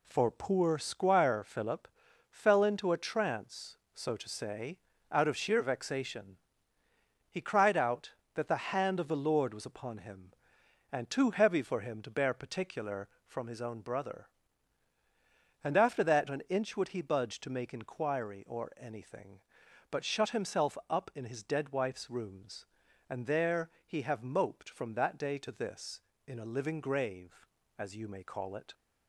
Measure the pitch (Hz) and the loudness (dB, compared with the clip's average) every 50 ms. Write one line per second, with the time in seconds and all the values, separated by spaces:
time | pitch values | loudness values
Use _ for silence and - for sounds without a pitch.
0 | _ - - 147 123 113 - _ - - 196 185 175 165 160 143 - - - _ | _ 0 2 4 4 4 2 _ -2 0 2 4 4 4 2 0 -2 -8 -4 _
1 | 175 185 190 185 160 135 113 107 101 - - 123 107 110 143 - - - _ _ | 4 6 6 6 6 6 4 0 -4 -6 -6 -4 -2 -2 -4 -6 -8 -20 _ _
2 | _ _ _ _ _ _ _ - - 220 202 202 202 208 208 202 - 180 170 170 | _ _ _ _ _ _ _ 2 6 8 8 8 8 4 2 2 2 0 0 0
3 | - - - 220 208 170 120 107 95 _ - - - - - _ _ _ _ - | -2 -4 -2 0 0 0 0 -2 -6 _ -14 -14 -14 -16 -18 _ _ _ _ -8
4 | - - 117 104 - - - - 127 107 104 107 113 139 185 _ _ _ _ _ | -4 -4 -4 -4 -6 -10 -8 -8 -6 -6 -6 -6 -8 -8 -10 _ _ _ _ _
5 | _ _ - 151 156 151 135 - - - 208 175 131 131 127 - - - 139 135 | _ _ 2 4 4 4 2 -2 0 0 0 2 2 0 -2 -2 -4 -6 -4 -4
6 | 131 - - 117 98 98 95 _ _ _ _ _ _ _ _ _ _ _ _ _ | -4 -6 -8 -10 -12 -14 -20 _ _ _ _ _ _ _ _ _ _ _ _ _
7 | _ _ _ _ _ _ _ 180 - - - 202 196 208 196 165 127 120 123 - | _ _ _ _ _ _ _ -8 -6 4 6 8 8 8 6 4 2 2 0 -2
8 | - - - _ _ _ _ - 151 - 165 135 - - - 196 190 190 190 180 | -6 -20 -20 _ _ _ _ -4 0 0 0 0 0 0 0 2 2 2 2 0
9 | 165 143 160 143 139 156 156 151 135 120 107 107 - 123 _ - - 123 113 104 | 0 0 -2 0 2 4 4 4 4 2 -2 -6 -10 -12 _ -10 -10 -8 -8 -8
10 | - 110 98 95 92 90 - _ _ _ _ _ _ _ _ _ _ _ - 131 | -12 -12 -14 -14 -16 -20 -20 _ _ _ _ _ _ _ _ _ _ _ -6 -6
11 | 120 - - 262 277 233 190 190 214 214 175 156 120 - 131 113 98 123 110 110 | -4 -2 2 2 2 2 6 6 6 6 6 2 0 0 -2 -2 -2 -6 -8 -10
12 | 107 127 110 143 139 131 123 - - - - 185 185 180 - - 107 104 101 98 | -12 -6 -2 2 2 2 0 -2 -8 -8 -4 -6 -6 -4 -6 -8 -6 -4 -6 -6
13 | 98 _ _ _ _ _ - 139 120 117 120 107 120 120 117 113 98 123 120 135 | -8 _ _ _ _ _ -8 -6 -6 -6 -8 -6 -6 -6 -6 -8 -6 -4 -4 -4
14 | 143 107 - - 110 _ _ _ _ _ _ _ _ _ _ _ _ _ _ _ | -4 -6 -10 -12 -14 _ _ _ _ _ _ _ _ _ _ _ _ _ _ _
15 | _ _ _ _ _ _ _ _ _ _ _ _ - 147 143 185 226 240 - - | _ _ _ _ _ _ _ _ _ _ _ _ -4 2 6 6 6 6 4 2
16 | 196 165 156 147 - 143 139 139 - _ 180 202 226 - - 208 185 - - 185 | 4 6 6 4 4 0 -6 -8 -4 _ -2 -2 -2 -2 -2 -2 -2 -2 -2 -8
17 | 156 - 156 139 123 110 - - - 135 127 127 123 - - 117 107 - - - | -2 0 0 0 0 -2 -6 -10 -8 -6 -4 -6 -6 -6 -8 -12 -12 -14 -6 -4
18 | 160 147 139 131 113 101 101 98 - - 120 117 117 - - - 131 117 110 107 | -2 -2 0 -2 -4 -6 -10 -14 -12 -8 -8 -6 -6 -8 -10 -16 -14 -12 -12 -14
19 | - - - - 101 98 101 92 _ _ _ - - - - - _ _ - 143 | -14 -16 -18 -18 -18 -20 -20 -20 _ _ _ -20 -20 -20 -20 -20 _ _ -4 -4
20 | - - - - 214 - - 226 190 - - 190 151 139 - - - _ 160 180 | -2 -2 2 2 2 2 2 -2 -2 0 2 2 2 2 0 -6 -4 _ -2 -2
21 | - - _ 151 127 110 123 110 98 - 139 143 151 143 139 135 131 131 127 - | -2 -4 _ -10 -10 -8 -10 -12 -4 -2 0 0 0 0 0 0 0 0 -2 -6
22 | - - 120 123 113 101 95 95 98 104 - - - _ _ _ _ _ _ _ | -12 -6 -4 -4 -4 -6 -10 -16 -16 -16 -18 -18 -18 _ _ _ _ _ _ _
23 | _ _ 135 123 120 117 147 160 170 170 170 170 165 165 _ _ _ _ - 156 | _ _ -8 -6 -2 0 2 2 4 2 2 0 -2 -6 _ _ _ _ -4 -4
24 | 117 135 147 113 117 123 139 190 180 110 - _ - - - - 131 117 110 113 | 0 0 -2 -2 -2 0 2 2 2 2 -2 _ -18 -20 -8 -8 -6 -4 0 0
25 | 131 - - - 147 143 143 139 - - 110 - 120 101 - - - - - - | 0 0 0 -4 -4 -4 -4 -4 -6 -10 -6 -6 -6 -6 -6 -10 -12 -12 -12 -14
26 | _ _ _ _ _ - 131 117 110 113 117 135 135 156 160 156 131 135 135 139 | _ _ _ _ _ -12 -10 -10 -8 -4 -4 -2 -2 -2 -4 -4 -2 -2 0 0
27 | 131 107 95 90 90 87 - - - _ _ _ _ _ _ - 107 98 98 107 | 0 -2 -4 -10 -16 -18 -20 -20 -20 _ _ _ _ _ _ -8 -8 -8 -6 -8
28 | 110 107 98 95 92 - - 104 95 95 98 110 - - - _ _ _ _ _ | -8 -8 -8 -10 -12 -8 -6 -6 -6 -6 -6 -10 -10 -12 -20 _ _ _ _ _
29 | _ | _